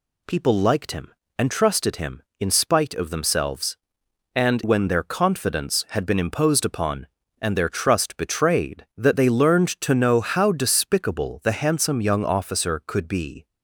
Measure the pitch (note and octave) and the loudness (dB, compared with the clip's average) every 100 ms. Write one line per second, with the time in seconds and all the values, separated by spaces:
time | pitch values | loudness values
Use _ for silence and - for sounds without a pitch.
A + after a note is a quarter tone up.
0 | _ _ - F3+ C3+ G#2 G2+ D3 - D#2 | _ _ -6 0 2 4 2 2 -2 -12
1 | - _ _ - B2 - A3 - A2 - | -12 _ _ -4 -2 2 0 2 -4 -4
2 | D2+ C2 _ _ G2 - - D#3+ D#3 - | -8 -10 _ _ -2 0 2 0 0 -6
3 | E2 E2 D2 D#2+ C#2+ C#2 - - _ _ | -6 -4 -2 -2 -2 -6 -8 -8 _ _
4 | _ _ _ B2 B2 B2 G#2+ G#2+ F#2+ F2 | _ _ _ -2 0 0 2 2 2 0
5 | - - F#3 F#3+ G2 D#2 C#2 - - A2 | -2 -2 0 0 -2 -4 -4 -4 -4 -6
6 | F#2 G2 F2 - D#3 C#3+ A2 - D#2+ C#2 | 0 0 0 0 2 2 0 -2 -4 -4
7 | C2+ _ _ _ A2 F#2 E2+ - - A2+ | -12 _ _ _ -2 0 0 0 2 2
8 | - - E2 - D#3+ D#3 C#2 - - - | 0 -6 -6 0 0 0 -2 -10 -20 0
9 | B2+ - B2+ A#2 D3+ F3 F3+ - - C3 | 2 4 2 4 4 4 2 -2 0 2
10 | B2 A#2+ A2 F3+ G#3 D#3 B2+ - - F#3+ | 4 2 2 0 0 0 0 0 0 0
11 | - E2 C2+ B1 A2 G#2 D3 D#3+ - C3 | 0 -4 -6 -4 -4 0 0 0 0 0
12 | G#2 G2+ G#2 G2 - F#2+ F2 D#2 - G#2+ | 0 0 2 0 -2 -4 -2 -4 -4 -4
13 | D#2+ F#2+ D2 - _ _ | -2 -4 -4 -10 _ _